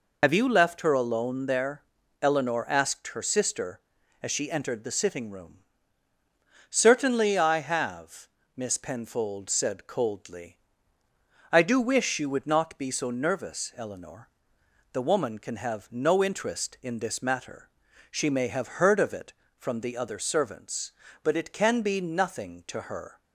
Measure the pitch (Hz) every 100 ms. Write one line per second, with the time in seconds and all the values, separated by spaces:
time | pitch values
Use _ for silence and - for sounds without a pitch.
0 | _ _ 147 175 254 208 170 - 165 135
1 | 120 113 120 131 135 127 135 147 _ _
2 | _ _ 143 143 123 117 110 139 135 -
3 | - 117 - 208 - - 92 95 _ _
4 | _ _ 123 - 143 160 131 113 120 -
5 | 202 147 113 98 82 - _ _ _ _
6 | _ _ _ _ _ - _ - 220 247
7 | 269 240 214 196 160 160 139 165 123 87
8 | 82 - - _ _ - 127 - - 127
9 | 113 123 107 101 98 - 123 95 - -
10 | 117 101 - 87 85 _ _ _ _ _
11 | _ _ _ _ _ 165 170 262 233 269
12 | - - 143 135 143 156 160 - 135 -
13 | 123 123 151 190 92 - - - 110 95
14 | 80 90 - _ _ _ _ _ _ 131
15 | 127 196 131 110 - 110 127 107 - 120
16 | 143 190 196 190 110 85 - - 127 117
17 | 110 - 127 131 - - - _ _ -
18 | - - 156 135 123 127 120 - 180 202
19 | 147 90 - _ _ _ - 117 120 120
20 | 120 104 - 160 120 90 - - - _
21 | - - 156 156 160 - 214 240 208 196
22 | 175 165 180 - 95 87 - 113 - 98
23 | 80 - _